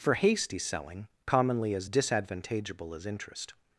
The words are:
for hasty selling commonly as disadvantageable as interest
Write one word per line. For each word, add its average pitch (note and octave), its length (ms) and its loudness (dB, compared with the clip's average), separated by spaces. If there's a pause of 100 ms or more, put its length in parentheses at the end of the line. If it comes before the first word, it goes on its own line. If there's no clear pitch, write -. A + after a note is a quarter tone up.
for C3+ 140 4
hasty G3 420 2
selling F2 500 -6 (200)
commonly A#2+ 480 4
as F#2+ 120 -4
disadvantageable G#2 1080 -2
as E2+ 100 -10
interest - 460 -10 (260)